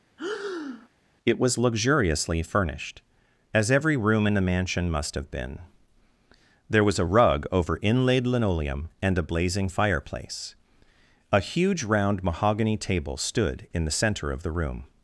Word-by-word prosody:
It 115 Hz, -, +3 dB
was 125 Hz, -1 st, +2 dB
luxuriously 115 Hz, -, +2 dB
furnished, 85 Hz, 0 st, -3 dB, 0.5 s
as 110 Hz, +3 st, +3 dB
every 145 Hz, +3 st, +4 dB
room 110 Hz, -2 st, +3 dB
in 105 Hz, 0 st, +2 dB
the 100 Hz, -, +2 dB
mansion 90 Hz, -1 st, -1 dB
must 75 Hz, -2 st, -3 dB
have -, -, -8 dB
been. 65 Hz, +1 st, -8 dB, 1.1 s
There 110 Hz, -1 st, +5 dB
was 105 Hz, -2 st, +2 dB
a 90 Hz, -, +2 dB
rug 90 Hz, -5 st, +4 dB
over 85 Hz, -3 st, 0 dB
inlaid 125 Hz, +3 st, +3 dB
linoleum 85 Hz, -, -1 dB
and 95 Hz, -1 st, +1 dB
a -, -, +2 dB
blazing 90 Hz, +5 st, -2 dB
fireplace. 100 Hz, +1 st, -3 dB, 0.8 s
A 105 Hz, -, +6 dB
huge 175 Hz, -, 0 dB
round 100 Hz, -2 st, +1 dB
mahogany 105 Hz, +5 st, 0 dB
table 85 Hz, -10 st, -4 dB
stood -, -, -2 dB
in 85 Hz, -2 st, -2 dB
the 75 Hz, -1 st, -1 dB
center 105 Hz, -10 st, 0 dB
of 65 Hz, -, -8 dB
the 85 Hz, -, -4 dB
room. 70 Hz, -7 st, -5 dB
100 Hz, 145 wpm, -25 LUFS, 85-110 Hz, 1.1 s, A